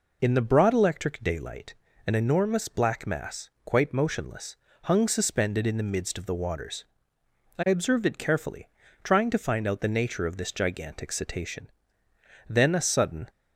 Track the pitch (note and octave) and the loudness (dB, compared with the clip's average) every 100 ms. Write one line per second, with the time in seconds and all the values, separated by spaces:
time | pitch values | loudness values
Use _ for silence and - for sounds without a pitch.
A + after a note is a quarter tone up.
0 | _ _ B2 B2+ A2+ C3+ G3+ A#3+ G3 D#3 | _ _ 2 2 4 6 6 6 2 2
1 | D3+ - - E2 B1 A#1+ - - _ _ | -6 -4 -4 -4 -6 -12 -16 -20 _ _
2 | - A2 A#2 D#3+ G#3 A3 - - A#2 A2+ | -2 0 2 2 2 -2 -4 0 0 -2
3 | G#2+ D#2 - - - _ - A#2+ C#3+ B2+ | -6 -6 -6 -12 -16 _ 0 2 2 0
4 | D#3 - C#2 A1 - - _ _ - F#3+ | -2 -4 -10 -12 -16 -16 _ _ 0 2
5 | A3+ - - - G#2 G#2 A2 A2 G#2+ F#2+ | 2 0 0 0 0 0 0 0 -2 -2
6 | F2+ - F2+ F2 F2 D#2+ - - - _ | -4 -8 -4 -4 -2 -4 -8 -12 -16 _
7 | _ _ _ _ _ - F3 F#3 F3+ B3+ | _ _ _ _ _ -4 0 2 2 2
8 | G3 - - D3+ - - - _ _ _ | 0 -2 0 0 -2 -12 -18 _ _ _
9 | - F#3+ A#3 A3 - A2+ G#2 G2 G#2+ A2+ | 2 2 4 -2 0 0 0 0 0 0
10 | A#2+ - E2+ F#2 F2+ - F#2+ F2+ D#2 - | -2 -2 -4 -4 -8 -2 -2 -2 -12 -12
11 | - - - F#2 E2 - F2+ _ _ _ | -10 -6 -6 -6 -8 -10 -16 _ _ _
12 | _ _ _ - - A2 C#3 F3 - - | _ _ _ -20 -2 4 4 4 2 2
13 | F2+ E2 A#2 _ _ | 0 -2 -12 _ _